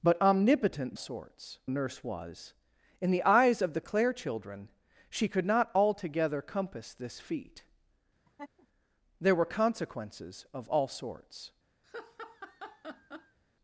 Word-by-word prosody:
But 170 +1 +4
omnipotent 195 - +3
sorts - - -12
Nurse 130 0 -4
was, 85 -1 -10 0.5
in 180 0 +1
the 180 - +1
eyes 235 +4 +7
of 180 -5 0
the 165 - -3
Clare 230 +8 +1
children, 100 - -9 0.4
she 215 - -1
could 185 -1 -1
not 230 +2 +2
altogether 170 -7 +1
compass 185 - -7
this 125 -1 -11
feat. 320 -5 -9 1.6
There 190 -1 +5
were 170 -1 +2
consequences 165 - -4
of 130 -5 -11
all 145 -3 +1
sorts. - - -12
175 Hz, 110 wpm, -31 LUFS, 130-210 Hz, 1.6 s, eyes